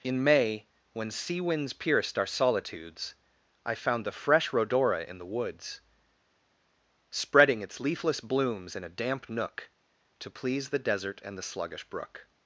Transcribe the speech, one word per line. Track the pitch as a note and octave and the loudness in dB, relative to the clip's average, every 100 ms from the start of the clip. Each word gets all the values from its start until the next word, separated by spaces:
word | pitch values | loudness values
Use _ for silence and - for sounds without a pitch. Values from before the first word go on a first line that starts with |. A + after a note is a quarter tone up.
In | B2+ C3 | -2 0
May, | C3+ D3 A2+ G#2+ _ _ _ | 6 6 4 -2 _ _ _
when | A2+ A2 | -6 -4
sea | - - F3 | -6 -4 -2
winds | F3 D#3 C#3 | 0 -2 -4
pierced | - D#3+ C3 - - | -4 2 2 2 -2
our | |
solitudes, | G2 - B2+ G#2 - E2+ E2 D#2+ - - _ _ _ _ | -2 2 2 2 -2 -12 -14 -12 -14 -14 _ _ _ _
I | - | -8
found | A#2 C3+ A#2+ | -2 0 0
the | G#2 | -2
fresh | - - D#3 - | -4 4 4 6
Rhodora | B2 A2 B2+ B2+ F2 | 0 2 4 2 0
in | - F#2 | -4 -10
the | |
woods, | F2+ A2+ G#2+ D#2+ - - _ _ _ _ _ _ _ _ _ _ _ _ _ | -8 -6 -6 -8 -14 -16 _ _ _ _ _ _ _ _ _ _ _ _ _
Spreading | - - C#3+ C#3+ A2+ | -8 4 8 8 6
its | G2 - | -4 -4
leafless | C3 E3+ E3 C#3+ | -4 0 -2 -2
blooms | A2 C3 C3 G#2 F2+ | 0 0 2 -2 -6
in | G2 F2 | -10 -8
a | |
damp | F2 A#2 C3+ - | -4 -2 -4 -4
nook, | A2+ G2 - - _ _ _ _ _ | -4 -4 -6 -18 _ _ _ _ _
To | - | -16
please | - C3 C3+ C3+ | -6 -2 -2 -2
the | C#3 | -2
desert | A#2+ G2+ G2 - | 0 0 -2 -6
and | G2+ F#2+ | -10 -10
the | - | -8
sluggish | F#2+ E2+ D#2 - | -6 -6 -8 -10
brook. | F2+ - - - _ | -10 -10 -14 -20 _